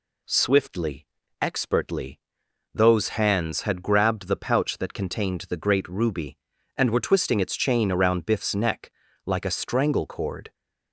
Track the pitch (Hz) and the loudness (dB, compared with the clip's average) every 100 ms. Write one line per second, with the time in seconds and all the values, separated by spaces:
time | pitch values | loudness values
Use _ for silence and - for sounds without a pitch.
0 | _ _ - - - 139 - 92 80 71 | _ _ -6 -4 2 2 2 -4 -4 -6
1 | _ _ _ _ 160 - - 90 76 80 | _ _ _ _ -6 -6 -2 -2 0 -6
2 | 67 67 _ _ _ _ _ - 117 113 | -6 -12 _ _ _ _ _ 4 4 4
3 | - - 107 95 82 78 - 90 90 104 | 0 0 2 2 0 -4 -4 -4 2 2
4 | 110 110 90 95 - 117 90 - 92 - | 4 0 -4 -4 0 0 0 -4 -6 -4
5 | 95 - 98 90 - 85 104 101 82 92 | -6 -2 -2 -2 -6 -4 0 0 0 -2
6 | 117 87 71 - _ _ _ - 127 107 | -2 -2 -8 -10 _ _ _ 0 2 2
7 | - 190 - 107 95 - - 120 104 92 | 2 0 2 0 0 -2 0 2 2 4
8 | 92 90 82 107 - 101 113 - - _ | 2 2 0 -2 0 0 0 -2 -10 _
9 | _ _ - 92 95 - - 123 147 117 | _ _ -4 -2 -2 -6 -2 0 2 0
10 | 76 - 78 82 - _ _ _ _ | -2 -6 -6 -6 -14 _ _ _ _